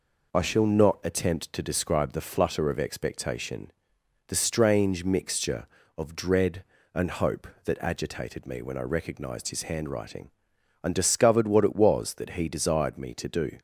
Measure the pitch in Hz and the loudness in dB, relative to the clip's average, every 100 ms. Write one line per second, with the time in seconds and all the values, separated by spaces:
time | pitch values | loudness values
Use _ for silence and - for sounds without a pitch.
0 | _ _ _ 90 85 110 107 104 104 - | _ _ _ -2 2 2 4 6 6 6
1 | 85 - 92 82 - - 80 73 - 80 | -4 -2 0 -2 -4 -8 -4 -4 0 0
2 | 71 78 - - 87 - 76 69 69 - | 0 -4 -6 2 2 2 -2 -2 -6 -4
3 | - - - 57 - 57 52 _ _ _ | -6 -4 -6 -6 -8 -10 -12 _ _ _
4 | _ _ _ - - - 110 104 98 90 | _ _ _ -4 -2 4 6 6 2 0
5 | 92 95 - - - 60 - _ _ - | 0 0 0 -4 -4 -4 -8 _ _ -10
6 | 76 82 87 92 92 90 - _ _ 82 | -10 -6 2 2 2 -2 -18 _ _ -2
7 | 90 - 80 55 - _ - - 85 82 | -2 0 -2 -2 -12 _ -6 -2 -4 -4
8 | 76 - 60 - 67 62 62 65 64 80 | -6 -8 -10 -10 -10 -10 -8 -6 -4 -4
9 | - 71 69 58 - - - 80 76 62 | -4 -10 -10 -8 -8 -8 -6 -6 -4 -6
10 | 52 50 50 _ _ _ _ _ 85 90 | -8 -14 -16 _ _ _ _ _ -2 0
11 | 92 - 120 113 107 104 101 - 104 67 | 0 6 6 6 6 4 4 6 4 4
12 | 53 - - - 82 73 90 80 69 64 | -2 -10 -10 -4 -4 -2 0 0 0 -4
13 | 64 58 67 85 69 - | -12 -10 -6 -2 -4 -4